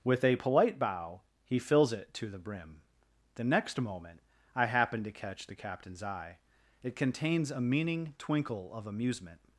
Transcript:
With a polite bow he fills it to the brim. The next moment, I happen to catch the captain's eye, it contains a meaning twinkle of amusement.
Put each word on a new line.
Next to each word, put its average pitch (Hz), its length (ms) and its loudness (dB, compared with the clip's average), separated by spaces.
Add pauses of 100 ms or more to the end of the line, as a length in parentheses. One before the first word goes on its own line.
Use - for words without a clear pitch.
With 123 200 4
a 127 120 6
polite 143 440 4
bow 90 420 -4 (240)
he 127 140 0
fills 147 320 6
it 101 220 -8
to 110 160 -8
the 98 80 -12
brim. 85 440 -12 (540)
The 120 80 -4
next 147 360 2
moment, 87 400 -8 (360)
I 123 100 4
happen 117 380 2
to 107 80 -6
catch - 360 -10
the 98 80 -12
captain's 92 480 -10
eye, 87 340 -8 (440)
it 127 140 -6
contains 151 560 0
a 135 80 -4
meaning 160 580 0
twinkle 127 560 -2
of 107 140 -8
amusement. 101 520 -4 (180)